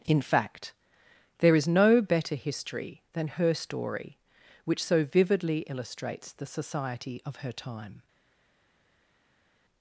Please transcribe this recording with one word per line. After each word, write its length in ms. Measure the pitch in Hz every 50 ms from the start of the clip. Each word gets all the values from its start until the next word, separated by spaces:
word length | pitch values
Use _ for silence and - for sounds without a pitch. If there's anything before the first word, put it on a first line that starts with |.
| _
In 160 | - 156 147
fact, 520 | 127 - - 131 107 - _ - - - _ _ _ _ _ _ _ _ _ _ _ _ _ _
there 160 | 170 170 160
is 120 | 156 139
no 340 | 165 170 185 202 214 233 247
better 340 | 208 - 170 165 151 - 156
history 680 | 131 - 151 139 - - - - 120 - - - - _ _ -
than 140 | 165 156
her 260 | 151 - - 175 165 160
story, 640 | - - _ 143 127 117 117 110 - - - - _ _ _ _ _ _ - - _ _
which 200 | 165 170 - -
so 200 | - 180 160 151
vividly 560 | 135 - 185 185 180 202 185 185 165 156 156 -
illustrates 640 | - 139 127 117 - - - 135 113 - - - -
the 140 | - - 143
society 760 | - - 160 147 - - 151 135 127 123 120 - 135 123 123 _
of 120 | 147 123
her 140 | - - 127
time. 500 | 113 - - 131 117 110 104 101 107 - _ _ _ _ _ _ _ _ _ _ _ _ _ _ _ _ _ _ _ _ _ _ _ _ _ _ _ _ _ _ _ _ _ _ _ _